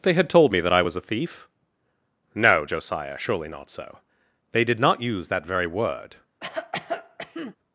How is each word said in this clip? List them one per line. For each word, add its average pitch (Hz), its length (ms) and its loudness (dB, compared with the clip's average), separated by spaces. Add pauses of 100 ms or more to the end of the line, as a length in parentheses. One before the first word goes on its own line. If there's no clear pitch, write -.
They 185 100 2
had 185 160 2
told 151 240 6
me 92 100 2
that 87 120 2
I 90 100 6
was 87 140 0
a 90 60 -6
thief" - 480 -6 (840)
"No, 98 320 4
Josiah, 76 520 -6
surely 85 300 -4
not 71 220 -14
so? - 300 -14 (520)
They 117 140 2
did 113 120 0
not 151 240 2
use 98 280 -4
that 90 160 -2
very 90 220 -2
word?" 85 500 -6 (1600)